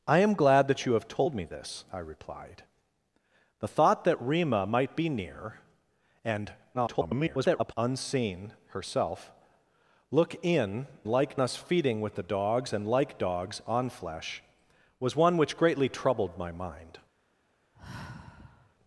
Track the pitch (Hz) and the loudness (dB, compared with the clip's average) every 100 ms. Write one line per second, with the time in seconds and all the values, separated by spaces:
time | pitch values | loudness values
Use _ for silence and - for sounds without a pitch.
0 | - 160 208 202 143 135 135 131 131 113 | 4 4 4 6 6 8 6 2 2 2
1 | - - 165 120 82 71 - - - 92 | 0 -2 0 0 -8 -10 -12 -14 -10 -10
2 | 80 78 - 73 67 - - _ _ _ | -10 -12 -14 -14 -14 -20 -20 _ _ _
3 | _ _ _ _ _ _ 107 - 165 208 | _ _ _ _ _ _ -4 4 4 4
4 | 185 156 120 165 165 110 95 120 135 - | 2 0 0 0 2 0 2 0 0 -2
5 | 165 123 85 71 107 - _ _ _ _ | -2 -2 -6 -10 -14 -14 _ _ _ _
6 | _ _ 117 104 104 - _ 123 120 - | _ _ -2 -2 -4 -14 _ -4 -2 -2
7 | 82 120 160 135 156 165 117 - 120 131 | -2 -2 -2 0 0 0 -2 -2 -2 -2
8 | - 135 110 90 107 - _ 98 - 135 | -4 -2 -2 -4 -14 -18 _ -12 -4 -2
9 | 90 - - - _ _ _ _ _ _ | -2 -4 -14 -20 _ _ _ _ _ _
10 | _ 135 170 - 175 170 101 107 139 - | _ 0 0 -2 0 2 0 -4 -8 -12
11 | 104 123 147 - 123 - - 175 139 110 | -2 0 0 0 -2 -4 0 0 2 0
12 | 104 - 87 101 101 120 131 107 104 127 | -2 -6 -2 0 2 0 0 -4 0 0
13 | 147 - 95 90 92 - - 117 127 - | 0 -2 -2 -2 -6 -10 -2 -2 -2 -8
14 | 87 80 - - _ _ _ _ _ _ | -10 -10 -12 -14 _ _ _ _ _ _
15 | 127 131 165 175 143 - 165 143 131 - | -2 4 4 6 2 4 2 4 0 2
16 | 135 117 117 87 87 85 90 82 82 - | 0 0 -2 -4 -8 -8 -10 -12 -18 -20
17 | _ _ _ _ _ _ _ _ - - | _ _ _ _ _ _ _ _ -16 -14
18 | - - - - - - _ _ | -12 -14 -18 -20 -20 -20 _ _